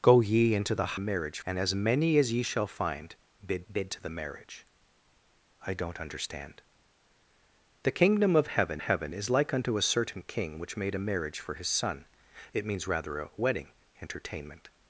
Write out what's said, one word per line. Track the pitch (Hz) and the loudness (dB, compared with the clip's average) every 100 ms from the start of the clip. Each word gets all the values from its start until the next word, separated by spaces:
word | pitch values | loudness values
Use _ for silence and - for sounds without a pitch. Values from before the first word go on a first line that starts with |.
'Go | 123 123 | 10 8
ye | 104 113 113 | 8 4 4
into | 104 101 | 2 0
the | 113 90 - | 0 -2 -2
marriage, | 101 95 78 - - | -2 -2 -4 -6 -6
and | 92 | -2
as | 95 98 | 0 2
many | 107 131 165 151 | 2 2 4 4
as | 127 | 4
ye | 120 | 0
shall | 123 117 104 | 0 -2 -2
find, | - 90 73 82 - _ _ 95 | -2 -4 -4 -10 -20 _ _ -4
bid | 92 90 | -4 -2
bid | 101 95 | -4 -4
to | - | -6
the | 85 | -8
marriage.'" | 82 76 - - - - _ _ _ _ _ _ _ _ _ | -6 -8 -10 -16 -20 -20 _ _ _ _ _ _ _ _ _
"I | - | -6
don't | 90 85 85 | -4 -4 -6
understand" | 80 69 - 73 71 - _ _ _ _ _ _ _ _ _ _ _ _ | -10 -8 -8 -8 -12 -16 _ _ _ _ _ _ _ _ _ _ _ _
"'The | 135 | -2
kingdom | - 185 214 202 | 4 4 6 6
of | 165 - | 4 4
heaven | - 92 78 | 0 0 -2
heaven | - 90 76 | 0 -2 0
is | 87 104 | -6 0
like | 127 147 | 0 2
unto | 131 123 107 | 0 0 0
a | |
certain | - 120 113 95 | 2 0 -2 -6
king | - - 82 78 | -8 -4 -4 -6
which | 87 - | -8 -4
made | 98 95 | -4 -2
a | |
marriage | 101 95 76 - | -2 -2 -2 -8
for | - | -10
his | 78 87 | -8 -4
son,' | - 110 71 - _ _ - - | -2 -2 -6 -12 _ _ -20 -6
it | 113 107 | -4 -2
means | 98 95 | -4 -2
rather | 82 78 73 | -2 -2 -8
a | 76 - | -8 -2
wedding | 123 101 71 _ _ - | -2 -2 -8 _ _ -18
entertainment." | - - - 85 71 80 - _ | -12 -10 -8 -10 -10 -16 -20 _